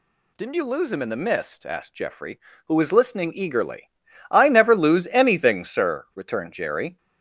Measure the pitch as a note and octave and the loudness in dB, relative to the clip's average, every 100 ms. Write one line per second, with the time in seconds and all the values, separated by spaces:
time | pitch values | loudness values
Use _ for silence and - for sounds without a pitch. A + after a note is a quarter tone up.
0 | _ _ _ _ A3 E4+ C4+ C#4 D#4+ E3+ | _ _ _ _ -6 -4 -4 -4 -4 -4
1 | A#2 A2+ G3+ F#3 - - - D#2 - - | -4 -4 -2 -2 -4 -14 -10 -10 -10 -10
2 | E2 - D2+ - - - - D#3+ D3+ G3+ | -10 -10 -14 -14 -20 -20 -2 0 4 2
3 | B3+ G#3 E3+ F3 F#3 B2 D#2+ A1 _ _ | 2 -4 -8 -6 -4 -4 -4 -8 _ _
4 | _ - - G3+ C#4 A#3 A3 A3 D3+ F3 | _ -20 0 4 6 4 4 4 4 2
5 | F3 B3 C4 F3+ B2 F#2+ F2+ - F#2 D2 | 2 2 2 4 2 2 -4 -2 0 -2
6 | - - - G#2+ E2+ - D#2 D2+ D3 F3+ | -10 -16 -8 -6 -6 -8 -6 -4 -6 _
7 | _ _ | _ _